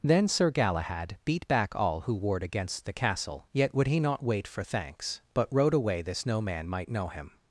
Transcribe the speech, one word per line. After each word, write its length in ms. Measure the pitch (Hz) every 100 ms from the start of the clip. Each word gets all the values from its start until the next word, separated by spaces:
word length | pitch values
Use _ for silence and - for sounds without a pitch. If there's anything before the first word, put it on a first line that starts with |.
Then 240 | 147 170 208
Sir 220 | - 175
Galahad 680 | 143 107 82 80 85 87 95
beat 220 | - 165 -
back 280 | 131 101
all 260 | - 101 80
who 140 | -
warred 260 | 107 101 92
against 440 | 87 104 92 -
the 80 | -
castle, 520 | - 120 - - 71 -
yet 220 | 135 135
would 120 | 135 135
he 120 | 160
not 240 | 147 139
wait 240 | 120 104 -
for 160 | -
thanks, 580 | - 110 82 - - - _
but 120 | - 113
rode 240 | 135 147
away 260 | 147 107 87
this 240 | 85 87
no 160 | 120 110
man 260 | 104 82 82
might 220 | 92 90
know 180 | 113 90
him. 240 | - 71 _ _